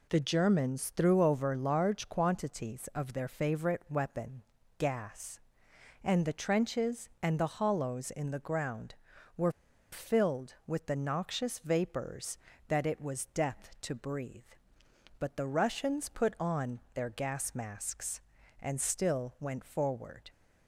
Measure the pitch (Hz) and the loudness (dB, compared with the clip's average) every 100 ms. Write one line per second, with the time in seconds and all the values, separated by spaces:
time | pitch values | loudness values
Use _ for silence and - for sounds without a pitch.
0 | _ 165 139 165 190 185 127 131 - - | _ 0 2 4 6 6 4 0 -4 4
1 | 170 185 165 139 139 131 135 151 185 208 | 6 8 6 4 0 0 2 4 2 0
2 | - - 170 180 147 - 117 123 - 147 | -4 0 2 2 -4 -6 -8 -8 -8 -6
3 | 135 131 127 - 151 156 170 175 - 147 | -4 -4 -6 0 0 2 0 -2 -2 -2
4 | 135 - 113 131 - _ _ _ 147 127 | -2 -4 -8 -12 -18 _ _ _ -2 0
5 | 104 - - - - _ _ - - - | -8 -12 -16 -16 -20 _ _ -20 -20 -6
6 | - 180 156 147 - 208 226 233 233 233 | 2 2 2 -2 2 2 2 0 -2 -2
7 | - - 170 160 160 - 214 196 127 123 | -12 -4 0 2 0 2 0 2 0 -4
8 | 127 - 147 139 - 160 143 113 117 - | -8 -6 -4 -4 -2 -2 -2 -6 -10 -16
9 | - - - - 175 - _ _ _ - | -20 -20 -18 0 0 0 _ _ _ -18
10 | - 226 196 131 127 - - 160 - 139 | 2 4 4 2 -8 -16 -4 -4 -2 -2
11 | 139 147 185 - 247 - 151 165 180 127 | 0 -2 -2 -4 -4 -6 0 2 2 -4
12 | - - - - - - - 151 151 - | -6 -10 -10 -12 -16 -20 0 2 2 -2
13 | 147 135 - - 147 - - - - 127 | -4 -6 -4 0 0 -2 -18 -16 -8 -6
14 | 139 143 123 - - - _ - - _ | -4 -6 -6 -12 -20 -20 _ -20 -20 _
15 | - - 143 - 139 147 226 - 277 285 | -20 -8 -6 -4 -2 2 2 2 -2 -2
16 | - - 220 214 170 160 123 120 - - | -4 0 0 2 0 0 -2 -4 -10 -6
17 | 120 110 139 135 - 127 110 104 - - | -6 -2 -4 -2 -4 -6 -8 -8 -8 -8
18 | - - - - - - 139 139 - - | -8 -8 -14 -20 -20 -10 -6 -2 -2 0
19 | 185 135 123 - 143 131 - - 143 123 | 2 2 -2 -8 -6 -6 -6 0 0 -2
20 | 110 - - _ _ _ | -8 -14 -20 _ _ _